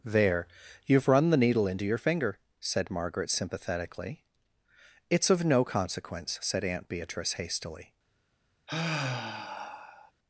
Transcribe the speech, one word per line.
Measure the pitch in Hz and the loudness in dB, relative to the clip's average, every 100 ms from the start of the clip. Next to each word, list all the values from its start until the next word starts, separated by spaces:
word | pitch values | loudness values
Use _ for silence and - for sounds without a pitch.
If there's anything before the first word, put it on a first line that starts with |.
"There, | 117 107 101 87 85 - - - - | 4 4 6 2 -4 -16 -20 -16 4
you've | 135 131 | 4 6
run | 135 165 | 4 6
the | 156 | 4
needle | 120 117 98 | 4 4 2
into | 95 | 0
your | 101 113 | -2 0
finger," | 156 170 117 - _ _ | 0 0 -2 -4 _ _
said | - 104 87 | -4 -2 -2
Margaret | 90 85 95 82 | -2 -2 -4 -4
sympathetically. | - 92 92 - 87 87 - 92 151 _ _ _ _ _ _ - _ _ | -2 -4 -6 -4 -4 -6 -8 -10 -10 _ _ _ _ _ _ -20 _ _
"It's | 175 - | 0 4
of | 185 | 2
no | 170 127 | 6 4
consequence," | 127 104 92 - - 85 78 - | 4 0 -2 -6 -8 -10 -8 -8
said | - 95 | -4 -2
Aunt | 95 90 - | -2 -4 -6
Beatrice | 87 82 - 85 | -8 -8 -6 -6
hastily. | - 85 - 87 80 85 _ _ _ _ _ _ _ - 160 165 156 135 123 117 110 - - - - - - - _ | -6 -6 -6 -8 -12 -18 _ _ _ _ _ _ _ -8 -6 -4 -4 -4 -6 -8 -10 -12 -12 -12 -16 -20 -20 -20 _